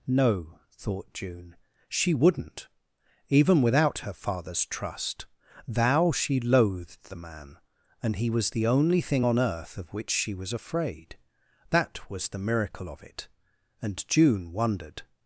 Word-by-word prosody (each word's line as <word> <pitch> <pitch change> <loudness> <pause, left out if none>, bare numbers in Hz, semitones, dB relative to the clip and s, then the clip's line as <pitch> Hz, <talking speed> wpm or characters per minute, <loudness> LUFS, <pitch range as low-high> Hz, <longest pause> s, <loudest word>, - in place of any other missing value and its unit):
No, 110 - +1
thought 100 -1 -8
June, 85 -2 -10 0.3
she 180 - +1
wouldn't, 150 - +2 0.6
even 150 +3 +6
without 140 +5 +3
her 100 - -8
father's 90 0 -3
trust, - - -6 0.4
thou 135 +9 +3
she 140 -3 +1
loathed 110 -10 +1
the 95 - -11
man, 80 -5 -15 0.4
and 110 -3 -1
he 115 +2 -1
was 115 -2 +1
the 110 -1 -1
only 155 +9 +4
thing 135 -5 0
on 120 0 +3
earth 85 -10 -2
of 90 -3 -11
which 105 +2 -6
she 105 - +1
was 95 +3 -7
afraid 120 - -5 0.5
that - - 0
was 95 -2 -4
the 100 - -9
miracle 110 +1 -3
of - - -14
it - - -13 0.5
and 95 -6 -5
June 110 - +4
wondered. 100 -8 -3
110 Hz, 145 wpm, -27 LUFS, 90-130 Hz, 0.6 s, even